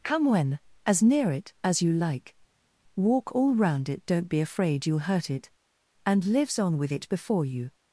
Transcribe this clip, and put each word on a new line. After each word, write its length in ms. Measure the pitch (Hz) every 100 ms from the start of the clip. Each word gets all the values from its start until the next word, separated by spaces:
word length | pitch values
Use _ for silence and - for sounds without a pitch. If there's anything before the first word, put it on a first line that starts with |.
Come 220 | - 320
when 340 | 285 208 135 139 - -
as 180 | - 196
near 280 | 226 294 220
it 220 | 135 - _
as 180 | 185 175
you 120 | 170
like, 420 | 165 170 131 - _ - _ _ _ _ -
walk 380 | 202 254 -
all 200 | 254 277
round 340 | 226 190 139 135
it 180 | 135 -
don't 220 | 175 175
be 120 | 156
afraid 460 | 156 - 175 143 156
you'll 140 | 156
hurt 300 | 151 185 -
it! 200 | 135 - _ _ _ _ _ -
and 200 | 202 185
lives 320 | 247 285 -
on 200 | 185 156
with 160 | 143
it 160 | 143 -
before 360 | 185 - 202
you." 260 | 139 127 123 _ _